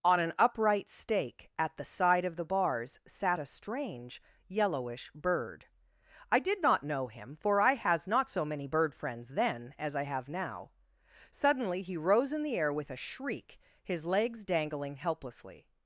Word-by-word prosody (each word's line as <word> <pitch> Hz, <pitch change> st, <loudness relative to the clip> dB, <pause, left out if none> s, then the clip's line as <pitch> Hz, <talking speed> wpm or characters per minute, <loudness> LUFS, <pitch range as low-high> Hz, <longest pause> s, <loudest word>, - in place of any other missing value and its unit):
On 180 Hz, 0 st, +7 dB
an 165 Hz, -1 st, 0 dB
upright 220 Hz, -4 st, +4 dB
stake 200 Hz, -, -1 dB
at 160 Hz, 0 st, -1 dB
the -, -, -7 dB
side 180 Hz, -1 st, +5 dB
of 180 Hz, -2 st, -3 dB
the 170 Hz, 0 st, -5 dB
bars 155 Hz, -9 st, 0 dB
sat 180 Hz, -3 st, +3 dB
a 150 Hz, -, -6 dB
strange, 190 Hz, -, -5 dB, 0.2 s
yellowish 145 Hz, -, -2 dB
bird. 175 Hz, +4 st, -3 dB, 0.6 s
I -, -, +7 dB
did 390 Hz, -2 st, -1 dB
not 210 Hz, -, +5 dB
know 135 Hz, -4 st, -3 dB
him, 130 Hz, +5 st, -14 dB
for 200 Hz, +5 st, +2 dB
I 255 Hz, +5 st, +7 dB
has 170 Hz, -, +1 dB
not 260 Hz, +6 st, +2 dB
so 155 Hz, -, 0 dB
many 150 Hz, -2 st, -5 dB
bird 155 Hz, +1 st, +2 dB
friends 120 Hz, +1 st, -7 dB
then 120 Hz, -2 st, -1 dB
as 150 Hz, -1 st, -4 dB
I 140 Hz, -, 0 dB
have 135 Hz, -2 st, -5 dB
now. 185 Hz, +4 st, -6 dB, 0.6 s
Suddenly 250 Hz, -, +2 dB
he 185 Hz, -2 st, -6 dB
rose 205 Hz, -, +4 dB
in 305 Hz, 0 st, -2 dB
the 295 Hz, -5 st, -2 dB
air 150 Hz, -3 st, +2 dB
with 145 Hz, -1 st, -5 dB
a 130 Hz, -, -8 dB
shriek, 265 Hz, -, -5 dB, 0.2 s
his 170 Hz, -4 st, -4 dB
legs 215 Hz, +4 st, 0 dB
dangling 150 Hz, -5 st, -2 dB
helplessly. 150 Hz, -5 st, -6 dB
170 Hz, 175 wpm, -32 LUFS, 145-205 Hz, 0.6 s, On